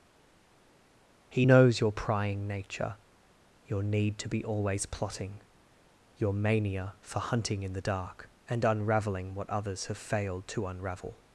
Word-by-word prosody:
He 125 - +3
knows 130 -3 +10
your 110 -2 +3
prying 100 -2 -1
nature, 100 -1 -5 0.7
your 100 - -3
need 105 0 0
to - - -5
be 110 -1 -2
always 100 -2 -1
plotting, 100 0 -7 0.7
your 100 -3 0
mania 100 -2 0
for - - -5
hunting 110 -5 -1
in 95 -1 -6
the 95 - -6
dark 95 -4 -5 0.2
and 120 0 -2
unravelling 105 -4 +1
what 100 -1 -8
others 100 -2 -3
have 105 - -6
failed 100 -3 -3
to 110 -6 -3
unravel. 95 0 -8
105 Hz, 140 wpm, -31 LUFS, 95-110 Hz, 0.7 s, knows